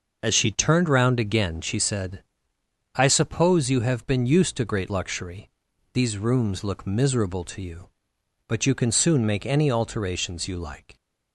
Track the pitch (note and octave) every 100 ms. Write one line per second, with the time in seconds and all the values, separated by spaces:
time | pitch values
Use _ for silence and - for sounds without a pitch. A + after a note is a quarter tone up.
0 | _ _ A2+ - A2+ - - E3 E3+ C3+
1 | B2+ A#2+ G#2+ A2+ F#2 E2 - G#2+ - G#2
2 | F#2 F#2+ _ _ _ _ _ _ _ -
3 | C#3 - D3 - E3+ F3+ B2 C3 A2+ B2+
4 | - C3 A#2+ E3+ F3+ - G#2+ G2+ - G2
5 | E2+ - F2+ G2 - _ _ _ _ B2+
6 | B2 G2+ A2+ B2+ A2 F#2 G2+ F#2 G2 G#2
7 | C#3 B2+ G2 F#2 F2 - F#2 E2 - _
8 | _ _ _ _ _ A2+ C#3 B2 A#2+ -
9 | F3 D3+ G#2+ G2+ A2+ C#3 D3+ A#2 A2 A#2+
10 | F#2+ F2+ - F2 - F2+ D#2+ C#2+ _ -
11 | _ _ _